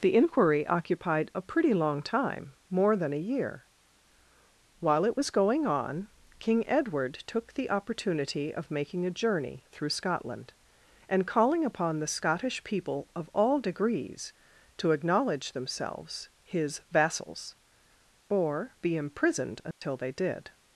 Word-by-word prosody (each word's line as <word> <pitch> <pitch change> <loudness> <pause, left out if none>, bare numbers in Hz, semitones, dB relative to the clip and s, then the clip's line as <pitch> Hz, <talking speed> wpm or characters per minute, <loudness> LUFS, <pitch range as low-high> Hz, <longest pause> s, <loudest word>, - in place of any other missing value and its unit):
The 185 - +5
inquiry 225 - +6
occupied 165 -2 0
a 190 - -4
pretty 330 - +3
long 150 -4 +1
time, 140 -1 -2 0.2
more 195 +4 +5
than 160 -8 -1
a 145 - -2
year. 235 - -3 1.1
While 155 +1 +4
it 230 - +2
was 275 +1 +1
going 230 +8 +3
on, 150 - -1 0.3
King 225 -1 +2
Edward 205 - +1
took 230 0 -4
the 270 -5 -3
opportunity 175 -8 -1
of 165 -4 -8
making 150 +5 -2
a 180 -1 -3
journey 170 - -1
through 150 - -5
Scotland, 150 - -3 0.5
and 190 -2 +2
calling 265 +9 +4
upon 170 - -1
the 155 - -3
Scottish 170 +11 0
people 180 -9 -4
of 170 -2 -7
all 235 +9 +4
degrees 205 0 -2 0.4
to 170 -5 +3
acknowledge 170 - +2
themselves 130 -1 -6
his 155 -4 -3
vassals, 155 +1 +1 0.7
or 185 - 0
be 170 -1 +1
imprisoned 160 - -1
until 150 -4 -6
they 125 +1 -4
did. 185 +5 -3
175 Hz, 135 wpm, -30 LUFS, 150-220 Hz, 1.1 s, inquiry